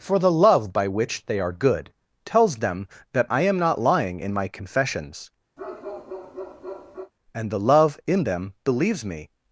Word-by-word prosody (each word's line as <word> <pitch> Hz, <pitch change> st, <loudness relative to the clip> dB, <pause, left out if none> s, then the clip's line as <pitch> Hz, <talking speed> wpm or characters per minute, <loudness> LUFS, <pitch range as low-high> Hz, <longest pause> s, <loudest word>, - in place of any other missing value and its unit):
For 195 Hz, 0 st, 0 dB
the 185 Hz, -1 st, +3 dB
love 160 Hz, -, +5 dB
by 100 Hz, -, 0 dB
which 110 Hz, +5 st, -4 dB
they 100 Hz, -, -2 dB
are 90 Hz, -2 st, -3 dB
good 90 Hz, -, -1 dB, 0.3 s
tells 225 Hz, -7 st, +3 dB
them 100 Hz, -4 st, -5 dB, 0.3 s
that -, -, +1 dB
I 125 Hz, +6 st, +1 dB
am 190 Hz, 0 st, +2 dB
not 165 Hz, -1 st, +1 dB
lying 90 Hz, -1 st, +1 dB
in 100 Hz, +4 st, -7 dB
my 100 Hz, -1 st, -3 dB
confessions, 95 Hz, -, -5 dB, 2.0 s
and 110 Hz, -2 st, -8 dB
the 105 Hz, -, -3 dB
love 145 Hz, +7 st, +4 dB
in 185 Hz, +1 st, +1 dB
them 95 Hz, -, -5 dB
believes 165 Hz, -, -1 dB
me. 80 Hz, -6 st, -10 dB
115 Hz, 160 wpm, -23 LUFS, -, 2.0 s, love